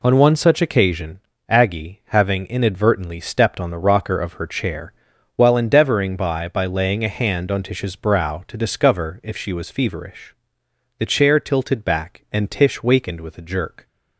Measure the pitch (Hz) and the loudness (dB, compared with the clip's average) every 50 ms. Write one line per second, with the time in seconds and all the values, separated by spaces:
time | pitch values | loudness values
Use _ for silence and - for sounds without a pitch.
0 | - 123 131 135 143 151 156 - - 170 156 - 170 - - 127 101 92 85 80 | 4 4 6 6 6 6 4 4 2 2 2 2 -2 0 2 2 2 2 0 -4
1 | 80 78 90 95 _ _ _ _ _ - 107 120 123 104 87 80 78 85 98 _ | -8 -12 -14 -18 _ _ _ _ _ 0 2 4 4 2 0 -10 -12 -12 -16 _
2 | _ _ - 107 101 98 98 92 95 - 113 127 123 110 95 90 104 113 - - | _ _ 2 2 2 2 0 -4 -4 -6 -2 0 0 0 0 2 2 2 2 2
3 | 92 85 82 85 - - - - 117 107 - - 90 87 85 85 82 98 101 101 | -4 -10 -10 -10 -10 -6 2 2 2 2 2 -4 -6 -6 -6 0 2 2 2 2
4 | - - 95 - 85 85 - - 85 - - - - 92 73 73 78 87 _ _ | 2 -2 -4 -2 -4 -6 -6 -8 -10 -8 -6 -6 -6 -6 -6 -6 -12 -14 _ _
5 | _ _ _ _ _ _ _ - 120 120 120 120 117 110 123 143 151 139 120 101 | _ _ _ _ _ _ _ 4 4 4 4 2 2 4 4 4 4 4 2 0
6 | 95 95 92 92 98 85 82 82 85 87 - 98 95 92 92 95 95 95 98 110 | 0 -2 -4 -4 -4 -4 -2 -4 -6 -4 -2 -2 -2 -2 0 0 0 0 0 -2
7 | 113 107 - - 104 104 95 87 90 90 98 98 92 - 90 - - 98 - _ | -2 -4 -4 -2 -2 -2 -2 -4 -4 -2 -4 -4 -4 -6 -8 -8 -8 -8 -10 _
8 | - 107 104 92 82 78 78 85 - - - 110 113 107 - - - 139 104 90 | 0 0 2 2 0 -2 -6 -8 -12 -14 -6 -6 -4 -4 -2 2 2 2 2 2
9 | 82 80 87 101 - - - - - 104 90 85 85 - - - - 107 85 80 | -4 -8 -8 -10 -12 -10 -10 -8 -6 -6 -6 -6 -6 -6 -4 -2 -2 -2 -4 -6
10 | 82 90 - - - - _ _ _ _ _ _ _ _ _ _ _ _ _ _ | -12 -12 -16 -18 -20 -20 _ _ _ _ _ _ _ _ _ _ _ _ _ _
11 | - - - - 143 143 147 151 _ - 143 - - - 139 113 - - 82 80 | -4 -4 2 2 4 4 4 2 _ 0 -2 -2 0 -2 -4 -4 0 -2 -2 -2
12 | 78 - _ - _ _ - 107 104 - - - 143 131 - - - 120 131 127 | -4 -10 _ -20 _ _ -4 -2 -2 -2 2 2 2 2 2 -2 0 2 2 2
13 | - - 85 82 80 80 - - 82 82 92 95 82 - _ - _ _ _ _ | 0 -4 -10 -10 -12 -12 -14 -14 -12 -6 -4 -4 -4 -4 _ -20 _ _ _ _
14 | _ _ _ | _ _ _